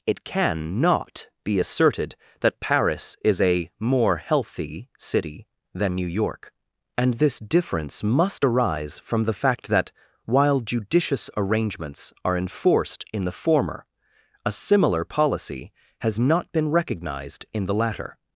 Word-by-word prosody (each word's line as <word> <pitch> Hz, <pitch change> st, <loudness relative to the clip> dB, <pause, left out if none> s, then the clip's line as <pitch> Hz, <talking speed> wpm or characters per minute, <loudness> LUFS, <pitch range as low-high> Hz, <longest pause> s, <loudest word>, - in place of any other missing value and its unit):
It -, -, -1 dB
can 80 Hz, +8 st, -1 dB
not 175 Hz, +2 st, +1 dB, 0.2 s
be 100 Hz, -2 st, 0 dB
asserted 90 Hz, -, +2 dB, 0.2 s
that -, -, +1 dB
Paris -, -, +1 dB
is 105 Hz, -4 st, +3 dB
a 90 Hz, -3 st, +2 dB
more 115 Hz, -6 st, +2 dB
healthy -, -, -3 dB
city 75 Hz, -1 st, -1 dB, 0.3 s
than 90 Hz, -1 st, -1 dB
New 90 Hz, -1 st, -2 dB
York, 105 Hz, +6 st, -4 dB, 0.4 s
and 125 Hz, -1 st, +2 dB
this 145 Hz, -1 st, +4 dB
difference 105 Hz, -, 0 dB
must 140 Hz, -, +2 dB
arise 115 Hz, -, +1 dB
from 110 Hz, -1 st, -1 dB
the 110 Hz, 0 st, 0 dB
fact 95 Hz, -, -1 dB
that, -, -, +2 dB, 0.3 s
while 140 Hz, +3 st, +3 dB
judicious 120 Hz, -, 0 dB
arrangements 100 Hz, -8 st, -2 dB
are 90 Hz, 0 st, +1 dB
enforced 90 Hz, 0 st, 0 dB
in 100 Hz, -4 st, -2 dB
the 90 Hz, -, -2 dB
former, 155 Hz, -, 0 dB, 0.6 s
a -, -, +1 dB
similar 105 Hz, -, +4 dB
policy 140 Hz, -, -1 dB, 0.3 s
has 110 Hz, -1 st, 0 dB
not 160 Hz, +8 st, +2 dB
been 155 Hz, -2 st, +1 dB
recognized 85 Hz, -, -3 dB
in 105 Hz, -3 st, -2 dB
the 100 Hz, -, -1 dB
latter. 115 Hz, 0 st, -3 dB
110 Hz, 135 wpm, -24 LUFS, 90-135 Hz, 0.6 s, this